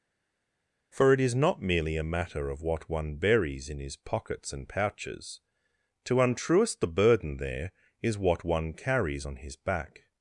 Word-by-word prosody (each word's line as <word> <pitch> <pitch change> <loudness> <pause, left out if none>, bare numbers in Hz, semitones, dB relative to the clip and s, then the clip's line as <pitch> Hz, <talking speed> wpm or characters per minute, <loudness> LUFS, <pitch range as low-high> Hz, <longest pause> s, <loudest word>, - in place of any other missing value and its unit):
For 135 0 +7
it 135 - 0
is 125 -2 +2
not 140 -4 +2
merely 80 -4 +1
a 80 +1 -3
matter 85 -5 -3
of 70 +2 -9
what 80 0 -4
one 75 -2 -4
buries 70 0 +2
in 75 - -8
his 70 +1 -9
pockets - - -6
and 70 -2 -11
pouches. - - -5 0.6
To 125 0 +2
untruest 160 - +3
the - - +2
burden 85 - +4
there 70 +6 -6 0.3
is 115 -3 -1
what 85 -4 +1
one 80 -1 -1
carries 80 - -1
on 70 -1 -9
his 65 +1 -13
back. - - -5
80 Hz, 165 wpm, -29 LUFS, 70-115 Hz, 0.6 s, For